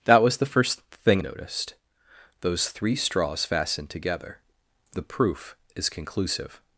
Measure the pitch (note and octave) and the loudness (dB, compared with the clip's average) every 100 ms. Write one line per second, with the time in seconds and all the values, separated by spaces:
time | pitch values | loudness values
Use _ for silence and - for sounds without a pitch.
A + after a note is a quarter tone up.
0 | - A#2 A#2+ - C3+ C3 B2 - _ - | 8 8 8 2 0 2 0 -4 _ 0
1 | - G2 C#2 - - - - - _ _ | 2 2 0 -10 -10 -10 -10 -14 _ _
2 | _ - - _ F#2 F2 - - G#2+ - | _ -20 -20 _ -2 0 -4 -2 -2 -2
3 | - F#2 D2+ D#2 - E2 D#2 - D2 E2+ | 0 0 0 -2 -2 -2 -2 -6 -8 -6
4 | F2 E2+ - - _ _ _ _ _ - | -4 -6 -8 -18 _ _ _ _ _ -10
5 | - - A2+ D2 - - _ - - - | -10 2 2 2 -12 -20 _ -8 -6 -6
6 | D2+ - F#2 - C#2+ - _ | -8 -4 -4 -4 -10 -16 _